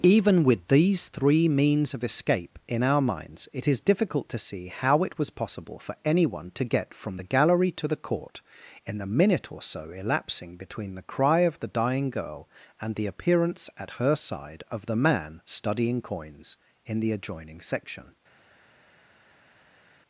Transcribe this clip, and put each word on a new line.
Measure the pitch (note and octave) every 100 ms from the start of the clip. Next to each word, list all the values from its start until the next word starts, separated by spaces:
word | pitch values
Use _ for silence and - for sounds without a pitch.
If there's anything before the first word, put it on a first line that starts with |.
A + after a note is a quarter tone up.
Even | F3+ A3 G3+ F#3
with | C#3 G#2+ -
these | C#3 F#3 F#3+ -
three | - C3+ D#3 E3
means | C#3 D3 D3 D3
of | B2
escape | A#2 - - A2+ E2+ - -
in | A#2
our | B2+ C#3+
minds, | C3 F#2 - D#3 -
it | C3 D3
is | C3
difficult | - G3 G#3+ D3 -
to | A#2
see | - F#2+
how | F2+ - C3 D3
it | F#3 -
was | D3+
possible | - A#2 - D#2+ -
for | - -
anyone | D3+ E3+ D#3 F2 E2+
to | -
get | B2+ A#2 F2+
from | - G#2+
the | F#2
gallery | F#2 C3 D#3 F3 F#3
to | - D3
the | D3+
court | - F#2+ - - _ - - -
in | - G#2
the | G2
minute | A#2 G#3 E3+ -
or | -
so | - E2 D#2
elapsing | F#2+ G2+ D3+ - - F2 F2
between | F#2+ - G2+
the | F#2+ -
cry | - C#3 E3
of | F3 D3
the | A2
dying | A#2 A#2 C3 C#3
girl | A2+ D#2+ D2 - - - _
and | A2
the | G#2+ G#2
appearance | - - F3 E3+ - - -
at | G2 -
her | B2+
side | D3+ - D#2 D2 D#2+ -
of | C3+ -
the | A2+
man | D3+ A2+ D#2 D#2+
studying | - - A2 G#2+ A#2 B2
coins | - F2+ D#2 D2 D#2+ - _ _ -
in | A2
the | A2
adjoining | G#2+ - E2 D#2+ D#2+
section." | - C3 - - B1 _ _ _ _ _ _ _ _ _ _ _ _ _ _ _ _ _ _ _